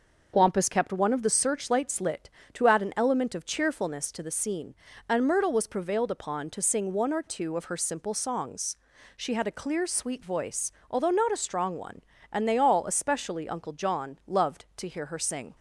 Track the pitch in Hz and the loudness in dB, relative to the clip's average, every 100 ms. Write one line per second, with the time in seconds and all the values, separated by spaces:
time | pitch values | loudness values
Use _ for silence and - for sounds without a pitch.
0 | _ _ _ 202 185 190 185 190 180 185 | _ _ _ 4 6 6 2 0 0 0
1 | 196 254 220 - 262 285 - 247 269 - | 2 2 2 2 2 -2 0 0 0 -2
2 | 185 - - - - - 240 214 196 - | -2 -4 -12 -20 -20 4 6 6 2 2
3 | 247 262 254 175 - - 311 - 180 143 | 2 4 0 -4 -6 -2 -2 0 -4 -4
4 | - - 160 - 220 180 131 - - - | -6 -8 -6 -4 -2 -4 -6 -16 -20 -20
5 | - 233 262 370 392 226 - 202 175 208 | 0 2 4 4 4 0 0 -4 0 0
6 | 233 180 - 147 151 - - 220 190 190 | 0 -4 -4 -6 -6 -2 0 0 0 0
7 | 247 311 - - 165 160 - 175 - 160 | 0 -2 -4 -6 -4 -4 -4 -4 -4 -4
8 | 208 214 262 240 131 95 - - _ - | -4 -4 -2 -4 -4 -6 -8 -8 _ -20
9 | - - - 226 208 - 277 320 359 - | -20 -10 -4 -2 -2 -4 -2 -2 0 -2
10 | 247 254 175 175 110 - - - _ 254 | -4 -8 -2 -2 -2 -4 -6 -8 _ 0
11 | 320 359 453 427 - 185 185 160 - - | 2 2 2 0 -2 -2 -2 -4 -10 -14
12 | _ - - 208 220 226 277 185 - - | _ -20 -8 -2 2 4 6 4 2 -2
13 | - 285 - 165 156 165 156 151 196 165 | 0 -2 -2 -6 -6 -6 -8 -4 -2 -2
14 | 135 - - 190 156 147 - - 185 170 | -4 -12 -2 2 2 0 -18 -12 -10 -8
15 | 147 160 - 156 113 - | -8 -4 -4 -4 -10 -16